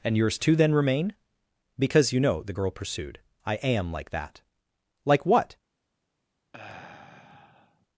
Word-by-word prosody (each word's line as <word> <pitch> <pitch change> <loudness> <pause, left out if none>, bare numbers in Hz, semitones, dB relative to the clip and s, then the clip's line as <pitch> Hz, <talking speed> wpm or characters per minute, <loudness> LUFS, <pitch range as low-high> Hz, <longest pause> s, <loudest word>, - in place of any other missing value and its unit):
"And 110 -1 0
yours 110 -1 +1
too 160 0 +4
then 155 -1 +4
remain? 145 +7 +1 0.6
Because, 135 0 +4
you 125 - +1
know," 140 +2 +1
the 100 -1 -11
girl 95 -2 -3
pursued, - - -8 0.3
"I 105 - -1
AM 115 -11 -1
like 80 - -10
that." - - -9 0.6
"Like - - +4
what?" - - +2
130 Hz, 130 wpm, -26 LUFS, 110-150 Hz, 0.6 s, too